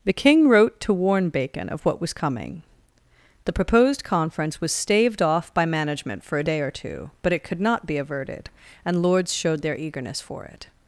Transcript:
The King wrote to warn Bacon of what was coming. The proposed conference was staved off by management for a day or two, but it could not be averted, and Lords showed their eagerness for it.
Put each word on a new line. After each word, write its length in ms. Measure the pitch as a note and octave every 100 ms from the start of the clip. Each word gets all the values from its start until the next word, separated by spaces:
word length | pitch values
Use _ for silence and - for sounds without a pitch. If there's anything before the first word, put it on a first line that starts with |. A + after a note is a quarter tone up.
The 100 | -
King 340 | - C#4 D#4 D4+
wrote 300 | A3 A3+ -
to 120 | -
warn 360 | F#3+ F#3 G3 F3
Bacon 400 | D3 C3 - F#2
of 160 | D3
what 160 | E3+ -
was 100 | E3+
coming. 520 | - D3+ A#2+ C#2+ F3 - _ _ _ _ _ _ _
The 80 | -
proposed 500 | - F#3 A3+ C4 C#4
conference 560 | - F3 D#3+ - D#3+ -
was 140 | E3
staved 480 | - - G#3 A#3+ G#3+
off 320 | E3 E3 -
by 120 | -
management 580 | E3 D#3+ D3+ D3 C3 G2+
for 140 | - D3
a 40 |
day 200 | D#3 D#3
or 100 | C3+
two, 400 | - - - - _
but 120 | F3+
it 100 | F3
could 180 | - E3+
not 260 | G#3+ A#3 E3+
be 100 | D3
averted, 540 | C#3+ C#3+ C3+ - - _ - -
and 180 | F3 F3
Lords 300 | F3+ F#3 F3
showed 300 | - E3+ D#3
their 140 | D#3 C3+
eagerness 440 | D#3 C#3+ B2+ -
for 240 | - C#3
it. 240 | - - - _